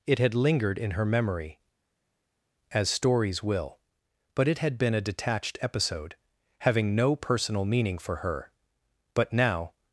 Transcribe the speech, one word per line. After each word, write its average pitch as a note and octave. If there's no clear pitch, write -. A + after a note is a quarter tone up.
It C3+
had A#2+
lingered B2
in G#2+
her G#2
memory, G2+
as G#2
stories A2+
will, F#2+
but C#3
it D#3
had C#3+
been A#2
a G#2+
detached G#2
episode, E2
having A2
no C3
personal G#2+
meaning G#2
for E2+
her. D#2+
But -
now... G#2+